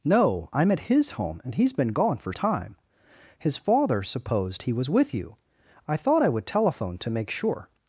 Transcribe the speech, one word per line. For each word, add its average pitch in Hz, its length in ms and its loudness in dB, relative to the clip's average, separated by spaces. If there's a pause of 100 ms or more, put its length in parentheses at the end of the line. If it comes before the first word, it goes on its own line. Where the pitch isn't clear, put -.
"No; 135 480 2
I'm 165 200 2
at 196 100 0 (100)
his 285 200 4
home, 85 320 -6
and 117 120 -8
he's 254 180 2
been 117 200 0
gone 156 240 0
for - 160 -8
time. 160 440 -4 (640)
His 151 180 -2
father 208 460 2
supposed 95 600 -2
he 123 100 -2
was 127 160 -2
with 240 240 2
you. 90 240 -8 (500)
I 151 100 -2
thought 311 260 2
I 208 60 4
would 113 180 -2
telephone 123 520 -2
to 120 120 -6
make 113 180 -2
sure." - 400 -4 (200)